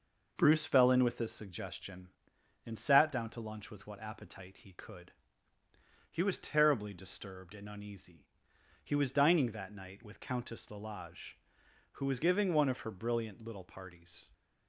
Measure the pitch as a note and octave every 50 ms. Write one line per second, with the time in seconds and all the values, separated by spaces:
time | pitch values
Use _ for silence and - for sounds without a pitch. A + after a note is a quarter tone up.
0 | _ _ _ _ _ _ _ - - D3 D#3 D#3 - - - C3 B2+ B2+ B2+ B2+
1 | B2+ A#2+ - - A#2 G#2 - - G#2+ G2 F2 - G2+ F#2 - - - - F#2 F#2
2 | F2+ F2+ _ _ _ _ _ _ _ _ _ _ _ A#2+ A2+ - - - C#3 C#3
3 | D#3+ D3+ - B2 A2+ A2 - A#2+ A2+ G#2+ G#2+ G#2+ - - A2 F#2+ - G#2+ G#2 G2
4 | A2 G#2+ G#2+ - G#2+ F#2 - - F#2 F#2+ G2+ - - G2 F2 - - - G#2 F2
5 | F2 - _ _ _ _ _ _ _ _ _ _ _ _ _ _ _ _ _ _
6 | _ _ _ - F#3 G#3 - - - - - D3+ D3+ D3+ C#3 A2 G#2 G#2 G2 E2+
7 | F#2+ - - - - G2 F#2+ F#2 F#2 F2+ G#2 G2+ G2+ G#2 G#2 G#2 G#2 G#2 G2+ F#2+
8 | - - E2 D2+ _ _ _ _ _ _ _ _ _ _ _ _ _ - D3 C#3+
9 | C#3 B2+ - C#3+ C#3+ D#3+ F3+ E3+ C3+ A2+ G2+ G#2+ F#2+ F#2+ G#2 G2+ F#2+ F#2 F#2+ G2+
10 | - G#2 G#2 - - - B2+ B2 A2+ - A#2 G#2 - - G#2 G#2 G#2 A2 G#2+ F#2+
11 | F2 E2 E2+ - - - - _ _ _ _ _ _ _ _ _ _ _ _ -
12 | C#3 C#3 C3+ A#2+ D3+ F3 F3+ G3 G#3 F#3 E3 D3+ D3 C3+ B2 - - A2 G2 F#2
13 | G#2+ A#2+ A#2+ A#2 A2+ A2 G2+ - A2 A2+ A2 G2 F#2 - - F#2+ F#2+ F#2 E2+ E2+
14 | F2 - - - - - - _ _ _ _ _ _